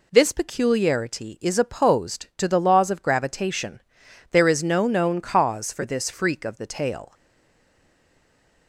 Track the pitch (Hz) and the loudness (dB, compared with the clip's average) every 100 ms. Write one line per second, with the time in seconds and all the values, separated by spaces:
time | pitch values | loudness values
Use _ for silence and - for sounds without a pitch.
0 | _ 220 294 - 339 - 240 226 180 127 | _ 4 4 -2 -6 -2 0 2 2 0
1 | 117 - 110 - 170 185 233 - 254 135 | -4 -10 -14 -6 -2 0 -2 2 4 4
2 | 87 - - - 180 180 180 185 190 190 | 0 -12 -16 -8 -2 0 4 4 4 -2
3 | - 131 135 - 190 - 104 - _ _ | 0 0 -2 -6 -6 -6 -10 -14 _ _
4 | - - _ 175 165 151 165 170 226 202 | -20 -20 _ 4 4 2 0 0 0 0
5 | 170 175 - 190 135 107 113 - 120 131 | 0 -2 0 2 2 -2 -10 -10 -6 -6
6 | - - 185 139 113 104 110 - 139 87 | -6 -4 -4 -4 -10 -10 -12 -6 -6 -6
7 | - _ _ _ _ _ _ _ _ _ | -14 _ _ _ _ _ _ _ _ _
8 | _ _ _ _ _ _ | _ _ _ _ _ _